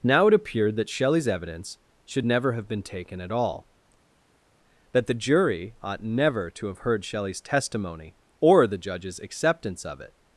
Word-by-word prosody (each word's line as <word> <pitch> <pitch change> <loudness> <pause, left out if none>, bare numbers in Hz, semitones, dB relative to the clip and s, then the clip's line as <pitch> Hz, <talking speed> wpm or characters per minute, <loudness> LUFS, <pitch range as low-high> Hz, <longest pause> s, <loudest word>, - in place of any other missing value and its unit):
Now 140 +11 +6
it 215 - +7
appeared 110 - +2
that 110 - -2
Shelley's 150 +5 +1
evidence 85 0 -5 0.3
should 135 -2 -3
never 120 +2 +2
have 115 -3 -8
been 110 -2 -5
taken 90 -1 -11
at 90 +4 -10
all, 120 0 -2 1.2
that 125 -2 +3
the 125 - 0
jury 115 - +1
ought 100 0 -7
never 115 - 0
to 105 - -9
have 95 -1 -11
heard 115 -5 -1
Shelley's 95 -4 -5
testimony 95 - -3 0.3
or - - +8
the 100 - -5
Judge's 90 0 -8
acceptance 155 - -2
of - - -10
it! - - -18
110 Hz, 170 wpm, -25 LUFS, 95-130 Hz, 1.2 s, or